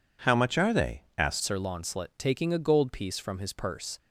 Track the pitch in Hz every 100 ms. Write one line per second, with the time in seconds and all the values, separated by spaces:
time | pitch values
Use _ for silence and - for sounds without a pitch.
0 | _ _ - 120 123 - 208 226 65 57
1 | _ - 71 - - 98 95 87 85 95
2 | 87 - 139 135 165 170 151 151 131 -
3 | 95 - - 98 98 - 98 65 - -
4 | _